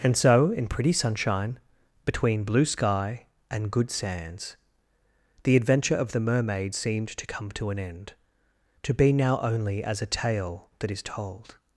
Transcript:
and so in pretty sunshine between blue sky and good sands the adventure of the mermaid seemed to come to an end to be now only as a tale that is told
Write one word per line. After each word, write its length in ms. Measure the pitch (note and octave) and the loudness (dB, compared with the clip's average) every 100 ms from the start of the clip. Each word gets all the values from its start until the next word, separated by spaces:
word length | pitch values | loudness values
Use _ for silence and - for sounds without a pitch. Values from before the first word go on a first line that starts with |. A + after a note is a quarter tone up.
and 140 | C3 A#2+ | 4 4
so 340 | C3+ A#2+ D#3+ | 6 6 6
in 160 | A3+ A#2 | 0 -4
pretty 260 | - C#3 | 0 0
sunshine 640 | F3 A#2 A2 - F#2+ G#2 B2+ _ _ _ _ | 2 0 0 0 0 -2 -8 _ _ _ _
between 380 | - - A#2+ G#2+ | -6 0 0 0
blue 220 | G#2 A2+ | 2 2
sky 640 | D3+ - G#2+ G2 G2 A#2+ _ _ _ | 2 0 0 0 -2 -8 _ _ _
and 200 | G#2+ G#2+ | -6 -2
good 200 | A#2+ A#2+ | 0 -2
sands 680 | - G2+ F2+ E2 F2+ - - _ _ _ _ _ _ _ _ | -4 -6 -6 -10 -12 -14 -16 _ _ _ _ _ _ _ _
the 140 | - B2+ | 4 4
adventure 380 | A#2 C3+ - - | 6 2 2 0
of 160 | B2 | 0
the 80 | A#2+ | 0
mermaid 540 | A2+ B2 A2+ G2 G2 | 0 0 0 -2 -4
seemed 360 | - A2+ A2 A2 | -4 -2 -2 -4
to 180 | - - | -10 -10
come 240 | - G#2 | -10 -8
to 180 | - G#2+ | -6 -4
an 100 | G2+ | -4
end 340 | F#2 E2+ G2 - _ _ _ _ _ _ | -6 -10 -16 -20 _ _ _ _ _ _
to 100 | - | -4
be 180 | A#2+ C#3 | 4 4
now 280 | C#3 C3 C3 | 6 2 2
only 400 | A#2 A2+ G#2 G2+ | 0 0 -2 -2
as 180 | - G#2+ | -4 -4
a 80 | A2 | -4
tale 640 | - A#2+ G#2+ F#2 F2 - _ | -2 -2 -2 -4 -8 -16 _
that 120 | G#2 | -6
is 100 | G2 | -6
told 560 | - - G2+ F#2+ - - _ | -8 -8 -8 -10 -18 -20 _